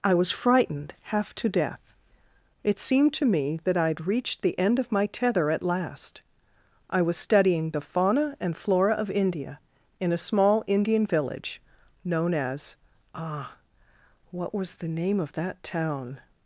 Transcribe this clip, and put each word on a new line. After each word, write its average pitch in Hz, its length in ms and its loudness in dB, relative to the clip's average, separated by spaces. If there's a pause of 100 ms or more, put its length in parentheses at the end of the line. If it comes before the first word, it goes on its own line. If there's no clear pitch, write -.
"I 196 120 4
was 180 160 2
frightened 156 720 0
half - 320 -4
to - 140 -2
death. 165 300 -2 (840)
It 208 160 0
seemed 285 340 4
to - 120 -2
me 160 400 2
that 185 120 2
I'd 160 300 0
reached 226 340 -2
the 220 160 0
end 214 220 2
of 254 120 -4
my 208 140 2
tether 202 460 0
at 160 100 0
last. 175 600 -4 (680)
I 185 120 0
was 170 160 0
studying 180 520 4
the 151 120 -4
fauna 254 580 0
and 170 180 -4
flora 196 380 2
of 208 160 -4
India, 175 480 -2 (400)
in 175 120 0
a 170 60 0
small 208 480 2
Indian 208 400 2
village, - 560 -4 (420)
known 170 300 0
as 139 420 -4 (380)
ah 156 420 -10 (760)
what 175 220 -6
was 190 220 -6
the 165 120 -8
name 170 320 -2
of 156 140 -4
that 170 280 -6
town! 139 580 -6 (260)